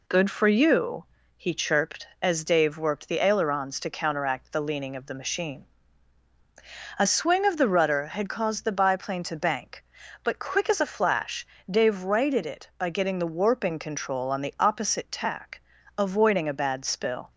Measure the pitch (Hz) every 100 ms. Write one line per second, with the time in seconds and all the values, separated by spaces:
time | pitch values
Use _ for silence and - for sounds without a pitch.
0 | _ 185 196 - 208 208 320 220 - -
1 | - _ _ _ 180 160 - 151 156 -
2 | - _ 185 165 156 165 156 151 156 147
3 | - 170 190 208 156 143 139 - 160 -
4 | 156 143 139 131 _ 156 147 143 135 135
5 | 139 131 131 - 165 131 - _ _ _
6 | _ _ _ _ _ - - - - -
7 | 202 - 320 370 403 320 240 180 151 143
8 | 151 190 202 - 220 214 220 196 190 190
9 | - 180 175 160 175 131 - - _ -
10 | - - - - - 392 415 403 294 -
11 | 175 127 - - - - - 196 220 196
12 | 185 208 285 262 151 - - _ 180 170
13 | 190 185 170 160 208 247 185 160 156 147
14 | - 131 127 135 143 - 202 214 214 -
15 | - - 214 151 - - _ _ - -
16 | 196 196 220 190 156 139 139 131 135 -
17 | 131 127 -